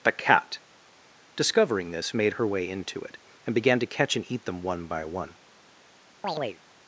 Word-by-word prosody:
The - - +6
Cat, - - +4 0.8
discovering 95 - +3
this, 85 0 -4
made 105 -3 +2
her 115 - 0
way 95 -3 -2
into 95 -1 -7
it - - -13 0.3
and - - -3
began 125 -1 +5
to 120 - 0
catch 145 +3 +1
and 115 - -3
eat 125 -3 -6
them 90 -1 -6
one 90 -2 -4
by 80 -1 -5
one. 80 - -8
95 Hz, 165 wpm, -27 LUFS, 90-120 Hz, 0.8 s, The